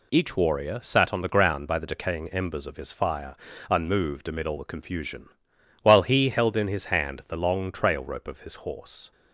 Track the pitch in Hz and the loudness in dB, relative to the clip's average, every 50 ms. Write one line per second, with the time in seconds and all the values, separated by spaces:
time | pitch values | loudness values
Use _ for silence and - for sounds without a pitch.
0 | _ _ - 160 156 - - 98 87 80 76 71 71 76 98 120 - - - 113 | _ _ 0 0 0 0 0 0 2 2 2 -2 -4 -6 -6 -8 -8 2 4 4
1 | 90 - - 92 87 90 - 101 95 87 78 69 73 73 80 82 80 78 78 - | 4 4 0 -4 -4 2 4 4 4 4 2 0 -2 -2 -2 -2 -2 -6 -8 -6
2 | - 92 87 78 80 85 - 92 92 87 - 73 69 69 67 - 73 - - - | -4 -4 -4 -4 -6 -6 -4 -4 -4 -2 -4 -6 -8 -8 -12 -10 -12 -12 -4 -2
3 | - 87 78 73 71 69 67 _ - - - - - - 101 85 82 82 98 101 | -2 0 0 -4 -8 -12 -14 _ -20 -20 -18 -18 0 0 2 2 2 0 0 0
4 | 90 76 71 73 - 82 78 82 78 80 76 73 69 - - 78 - - 80 82 | 0 -2 -4 -6 -8 -6 -6 -4 -4 -4 -4 -6 -8 -10 -10 -12 -8 -6 -6 -6
5 | 76 - - 62 - - _ _ _ _ _ _ _ _ _ _ _ 107 107 101 | -6 -8 -10 -12 -14 -20 _ _ _ _ _ _ _ _ _ _ _ 10 10 10
6 | 90 - 131 135 135 131 - 117 117 113 107 113 104 98 101 98 - - 95 85 | 8 4 2 2 2 2 2 2 2 2 2 0 -2 -2 -4 -6 -2 0 0 0
7 | 73 69 69 - - - 82 82 85 87 92 95 95 92 - - - 98 80 71 | 0 -2 -8 -12 -10 -10 -6 -2 0 0 0 0 -2 -6 -4 0 0 2 2 0
8 | 65 69 67 60 _ - 73 - - - - - - 85 73 - - - - - | -4 -8 -10 -8 _ -10 -12 -12 -14 -16 -16 -10 -10 -10 -10 -10 -12 -16 -16 -16
9 | - - _ _ _ _ | -16 -20 _ _ _ _